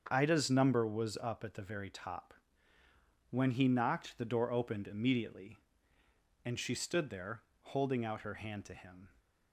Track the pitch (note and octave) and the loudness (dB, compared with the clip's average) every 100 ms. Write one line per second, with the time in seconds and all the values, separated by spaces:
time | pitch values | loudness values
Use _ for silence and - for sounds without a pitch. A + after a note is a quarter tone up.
0 | - C3 D3 E3 B2+ C3 C3+ A#2+ A2+ G#2+ | 0 2 4 4 4 6 6 6 2 0
1 | A2 G2+ A#2 G#2+ A2 - F#2+ G#2 G2 - | -4 -4 -6 -6 -8 -10 -8 -8 -8 -10
2 | F#2+ F2 - - _ _ _ _ _ _ | -8 -8 -10 -20 _ _ _ _ _ _
3 | _ _ _ B2 C3 A#2+ C3 B2 A#2+ C3+ | _ _ _ 2 2 4 4 6 2 0
4 | - - A#2 A#2+ A#2+ A#2+ B2 G#2+ G2 G#2 | -6 -8 0 0 2 0 0 -4 -6 0
5 | B2 B2 G#2+ - G2 A2+ _ _ _ _ | 2 2 -2 -10 -16 -18 _ _ _ _
6 | _ _ _ _ A#2+ A#2+ - A#2+ - F3 | _ _ _ _ -6 -4 -2 -4 0 -2
7 | D3 G2 F#2 A2+ _ _ - C#3 C3+ C3 | -2 -8 -8 -10 _ _ -6 -2 0 0
8 | A2+ A2 G#2+ G2+ G#2+ G#2 G2+ F#2 F#2+ F#2 | -2 -4 -8 -8 -8 -8 -10 -14 -16 -18
9 | G2 - _ _ _ | -20 -20 _ _ _